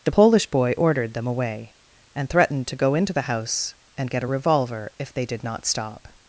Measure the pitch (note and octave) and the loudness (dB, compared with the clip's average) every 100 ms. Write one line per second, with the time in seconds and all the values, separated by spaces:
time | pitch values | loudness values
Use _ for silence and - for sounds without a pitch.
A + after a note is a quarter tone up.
0 | - G3 A3 A3 - C3+ B2 - E3 C#3+ | 2 6 6 6 2 0 0 2 2 2
1 | A2+ A#2 A#2+ A#2+ A#2+ A2 A2+ _ _ _ | -4 -4 -4 -2 -4 -6 -12 _ _ _
2 | _ C3+ C3+ E3+ - C#3+ B2 C3 C3+ D3 | _ -8 0 2 2 0 -4 0 2 2
3 | G3 D#3 B2+ A#2 A2+ - - - _ - | 0 -2 -2 -4 -4 -6 -8 -12 _ -6
4 | B2+ B2+ A#2+ C3+ D#3+ D3+ B2 A2+ G#2+ - | -4 -4 -2 -2 2 2 0 -6 -12 -12
5 | C#3 - B2 A2+ A#2 A2+ - - G#2+ - | -10 -6 -6 -6 -6 -6 -4 -4 -6 -12
6 | - - | -20 -20